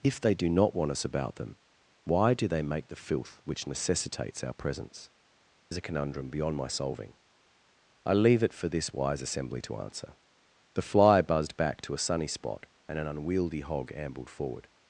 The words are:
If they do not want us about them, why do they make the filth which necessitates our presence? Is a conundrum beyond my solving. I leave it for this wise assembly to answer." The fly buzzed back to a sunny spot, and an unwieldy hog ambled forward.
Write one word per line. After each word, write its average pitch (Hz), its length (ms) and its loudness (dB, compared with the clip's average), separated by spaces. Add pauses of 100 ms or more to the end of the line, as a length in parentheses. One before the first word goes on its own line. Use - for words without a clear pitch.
If 139 160 2
they 107 140 4
do 87 160 2
not 95 260 4
want 78 160 0
us - 140 -4
about 67 300 -2
them, 55 220 -10 (480)
why 101 280 4
do 120 140 0
they 80 160 0
make 73 240 -4
the - 80 -12
filth - 500 -4
which 76 220 -6
necessitates - 760 -4
our 62 100 -6
presence? - 580 -8 (580)
Is 85 80 -10
a 90 40 -6
conundrum 71 500 -4
beyond 76 260 -2
my 67 100 -4
solving. 64 460 -6 (920)
I 95 100 4
leave 113 280 8
it 113 100 2
for - 160 -4
this 78 240 -2
wise 69 300 -2
assembly 64 400 -6
to 55 140 -8
answer." 52 380 -12 (600)
The 92 80 -2
fly 101 400 8
buzzed 80 340 0
back 78 260 -2
to 71 120 -6
a - 100 -6
sunny 82 240 -2
spot, - 380 -8 (220)
and 78 100 -6
an 76 100 -4
unwieldy 78 540 -2
hog 69 320 -6
ambled 65 360 -10
forward. 65 380 -8 (220)